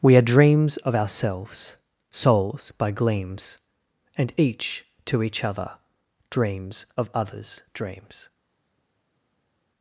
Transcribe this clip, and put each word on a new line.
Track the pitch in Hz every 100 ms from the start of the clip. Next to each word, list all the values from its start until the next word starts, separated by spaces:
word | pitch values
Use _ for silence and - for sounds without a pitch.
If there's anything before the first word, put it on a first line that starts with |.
We | 139 127
are |
dreams | 117 123 147 151 151 -
of | 135
ourselves, | 117 104 - 113 92 101 - - - _ _ _
souls | - 139 107 98 143 - -
by | 104
gleams, | 104 117 104 92 98 - - _ _ _ _ _ -
And | 123
each | - 139 110 - - _ _
to | - 120
each | 110 -
other | 113 98 92 - _ _ _ _ _
dreams | 131 107 95 95 98 - -
of | 110
others' | 113 104 107 104 - _
dreams. | - 104 95 101 - - _ _ _ _ _ _ _ _ _ _ _ _ _ _ _